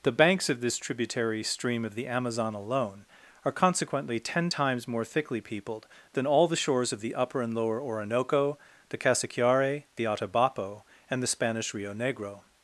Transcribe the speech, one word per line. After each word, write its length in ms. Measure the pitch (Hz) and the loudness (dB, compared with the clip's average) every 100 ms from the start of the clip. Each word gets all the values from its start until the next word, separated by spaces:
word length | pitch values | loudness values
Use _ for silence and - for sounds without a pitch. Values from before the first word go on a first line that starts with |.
The 80 | 139 | 2
banks 380 | 120 160 190 - | 6 6 6 0
of 120 | 123 | 0
this 160 | 120 - | 0 -2
tributary 640 | - 120 113 127 113 110 | -6 -4 -2 0 -2 -2
stream 420 | 104 - 127 120 | -4 -4 -2 -2
of 80 | 113 | -2
the 140 | 104 127 | -6 -4
Amazon 480 | 123 123 113 110 | -2 -2 -2 -2
alone 500 | 104 101 131 110 98 - - - - | -4 -2 -2 -2 -6 -20 -20 -20 -4
are 60 | 139 | -4
consequently 680 | - 185 175 151 139 123 117 | 2 2 2 -2 -4 -2 -4
ten 300 | - 170 170 | -2 -2 -2
times 400 | - 139 123 117 | 0 0 0 -4
more 160 | 117 | -4
thickly 380 | 113 156 151 113 | -2 -4 -2 -6
peopled 460 | - 104 107 110 - - - | -6 -10 -8 -10 -12 -20 -6
than 120 | - 135 | -4 4
all 220 | 143 170 | 4 4
the 80 | 165 | 2
shores 380 | - 127 120 | 2 2 0
of 80 | 110 | -2
the 120 | 110 | -6
Upper 280 | 135 127 135 | -2 -2 0
and 120 | 117 | -2
Lower 280 | 113 113 113 | 0 0 -2
Orinoco, 760 | 139 110 104 120 127 147 143 147 - - _ | -4 -6 0 0 2 2 2 -2 -14 -20 _
the 100 | - | 0
Cassiquiare, 880 | 135 123 123 - 120 131 135 147 - - | 2 2 0 2 4 4 2 -2 -8 -4
the 80 | |
Atabapo, 800 | 113 104 104 117 131 - 98 104 - - _ | -2 0 0 2 2 2 -8 -10 -18 -20 _
and 120 | 127 | -2
the 60 | 123 | 0
Spanish 460 | - 117 113 110 | 0 0 0 -4
Rio 200 | 110 101 | -6 -6
Negro. 480 | 104 123 120 101 101 _ _ | -4 -4 -4 -8 -10 _ _